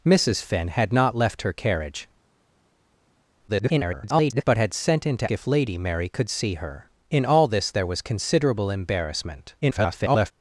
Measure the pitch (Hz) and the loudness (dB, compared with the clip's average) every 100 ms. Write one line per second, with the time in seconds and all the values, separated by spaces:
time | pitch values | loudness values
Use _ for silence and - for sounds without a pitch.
0 | 160 185 - 98 - 92 85 123 107 123 | 4 4 4 -2 -2 -4 -2 -2 2 2
1 | 131 117 117 - 101 - 117 85 76 - | 2 2 -2 0 -8 -2 -2 -2 -4 -12
2 | - _ _ _ _ _ _ _ _ _ | -16 _ _ _ _ _ _ _ _ _
3 | _ _ _ _ - 101 123 156 127 - | _ _ _ _ -4 -2 2 2 0 -4
4 | 110 156 151 120 - 117 107 - - 160 | 0 2 2 0 2 2 2 0 0 0
5 | 151 123 117 107 - 147 127 87 90 85 | 0 -2 -2 -2 0 0 0 -2 -2 -2
6 | 90 - 110 - 110 85 78 69 - _ | -4 -4 -4 -2 -4 -4 -8 -12 -20 _
7 | _ 151 123 156 147 104 - 104 90 87 | _ 0 4 4 4 2 0 -2 -2 -4
8 | - 107 - 165 143 107 98 98 90 95 | -4 -6 0 2 2 0 -2 -4 -2 -2
9 | 78 - 85 73 - _ 143 - 90 - | -2 -6 -10 -14 -20 _ -2 2 -2 0
10 | 101 120 98 _ | 2 2 2 _